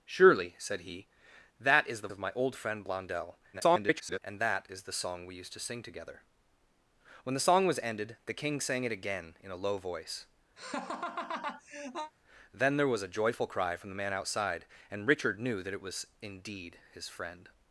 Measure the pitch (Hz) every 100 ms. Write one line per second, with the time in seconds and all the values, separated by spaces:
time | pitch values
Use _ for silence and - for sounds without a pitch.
0 | - - 185 120 87 - - 101 87 87
1 | - _ - - - _ 123 147 - 113
2 | 104 101 98 120 131 120 110 107 95 95
3 | 92 87 85 - - 98 170 175 104 156
4 | - 95 98 101 113 98 - 95 95 -
5 | 92 90 90 90 90 - - 120 104 85
6 | 78 - _ _ _ _ _ _ _ _
7 | - - - 131 - 185 185 139 117 107
8 | 107 113 - - 147 143 - 127 123 104
9 | 101 95 82 - 98 90 101 101 90 85
10 | 82 - - _ _ - - 285 - 349
11 | 339 - - 320 294 294 - 294 285 277
12 | 311 _ _ - - 95 131 143 143 113
13 | 95 98 110 123 120 104 90 87 101 95
14 | 101 98 - 113 101 85 - - - 104
15 | 104 151 123 98 127 104 90 98 95 -
16 | - _ 107 95 95 101 85 - - 90
17 | - - 87 87 101 _ _